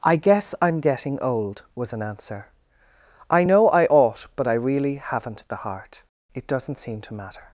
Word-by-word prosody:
"I 160 - +5
guess 200 +5 +3
I'm 170 -2 +2
getting 140 -2 -1
old," 110 -5 -4
was 120 -1 -7
an 110 - -7
answer. 105 -1 -7 0.8
"I 170 +2 +5
know 195 +4 +6
I 175 -1 +5
ought, 120 -6 +3
but 135 -2 -3
I 115 - +1
really 140 +4 -1
haven't 120 -5 -8
the - - -8
heart. - - -12 0.3
It 130 - -11
doesn't 135 0 -4
seem 110 -3 -6
to 110 - -14
matter." 100 0 -14
130 Hz, 185 wpm, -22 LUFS, 115-155 Hz, 0.8 s, know